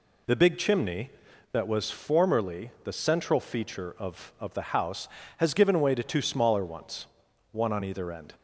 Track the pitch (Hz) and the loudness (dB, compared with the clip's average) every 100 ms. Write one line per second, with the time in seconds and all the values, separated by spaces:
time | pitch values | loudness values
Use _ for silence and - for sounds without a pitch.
0 | _ _ - 120 180 175 - 202 101 87 | _ _ -2 6 6 4 2 2 2 -4
1 | 127 - - - _ 120 104 107 - - | -8 -14 -20 -20 _ -2 2 0 -2 -10
2 | - 156 185 131 95 87 117 - - - | 0 4 4 2 0 -6 -12 -10 -10 -2
3 | - 165 - 143 - 120 107 - 90 - | 0 0 2 0 0 -4 -4 -6 -10 -6
4 | 98 87 - _ 104 - - 127 87 98 | -8 -8 -20 _ -6 -6 -2 -2 -2 -6
5 | - - - - 165 165 196 180 143 123 | -12 -16 -20 -2 0 4 4 4 2 0
6 | 117 151 - 135 117 104 90 80 - - | 0 -2 -2 2 2 2 -2 -10 -12 -14
7 | - _ _ _ _ 110 113 107 98 95 | -14 _ _ _ _ -2 0 0 -4 -4
8 | 90 82 76 - | -6 -8 -14 -20